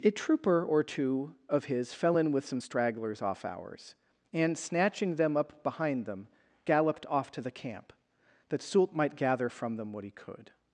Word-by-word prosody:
A 210 - +8
trooper 215 - +3
or 150 -2 +4
two 135 0 -2
of 145 0 +1
his 125 -3 -2
fell 170 0 +3
in 160 -2 +4
with 140 0 0
some 130 -3 -3
stragglers 115 -4 -2
off 95 -2 -3
ours, - - -10 0.4
and, 165 0 +2
snatching 190 +1 +1
them 155 -2 +2
up 150 0 -1
behind 145 -7 -1
them, 100 0 -9 0.4
galloped 155 -1 +3
off 140 -3 0
to - - -8
the 125 0 -6
camp, - - -12 0.6
that - - -2
Soult 190 -2 +3
might 150 -2 +1
gather 130 -4 +1
from 115 -2 -6
them 105 -2 -8
what 105 -1 -9
he 100 - -11
could. - - -17
145 Hz, 185 wpm, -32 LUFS, 125-165 Hz, 0.6 s, A